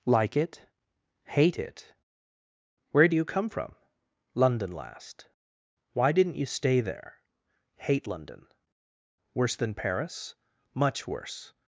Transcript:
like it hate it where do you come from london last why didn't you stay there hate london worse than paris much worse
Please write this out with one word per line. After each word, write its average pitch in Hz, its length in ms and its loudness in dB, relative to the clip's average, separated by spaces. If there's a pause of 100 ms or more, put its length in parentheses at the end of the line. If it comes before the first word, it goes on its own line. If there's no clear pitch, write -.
like 113 300 2
it - 300 -2 (600)
hate 160 340 2
it - 340 -12 (960)
where 156 160 6
do 165 80 2
you 160 120 2
come 208 240 -4
from - 280 -8 (600)
london 120 360 2
last 64 560 -14 (680)
why 123 180 2
didn't 180 240 4
you 139 100 -2
stay 131 360 2
there 90 400 -8 (560)
hate - 300 0
london 76 420 -10 (840)
worse 123 220 0
than 110 180 -4
paris 110 600 -6 (380)
much 135 340 -2
worse - 460 -10 (200)